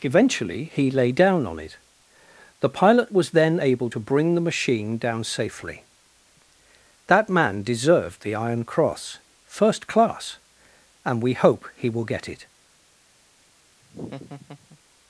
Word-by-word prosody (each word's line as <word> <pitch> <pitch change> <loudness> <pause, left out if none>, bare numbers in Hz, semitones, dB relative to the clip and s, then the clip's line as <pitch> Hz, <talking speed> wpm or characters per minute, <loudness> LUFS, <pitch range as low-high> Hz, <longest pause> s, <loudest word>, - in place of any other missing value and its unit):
Eventually 160 - +1
he 135 -3 0
lay 130 -2 +2
down 180 +1 +3
on 80 -6 -9
it. 80 0 -15 0.8
The - - +2
pilot 225 +6 +4
was 180 -4 +1
then 160 +1 +3
able 125 -5 0
to 120 +1 -8
bring 145 +9 +1
the 170 0 -1
machine 115 -7 -2
down 115 -1 -4
safely. - - -7 1.2
That 215 -2 +5
man 150 - +1
deserved 125 - +1
the 105 +1 -5
Iron 115 +1 -4
Cross, - - -3 0.2
First 210 0 0
Class, 225 -2 0 0.6
and 120 -3 -3
we 125 +1 0
hope - - +2
he 125 - -3
will 115 0 -5
get - - -7
it. - - -15
130 Hz, 125 wpm, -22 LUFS, 115-170 Hz, 1.2 s, That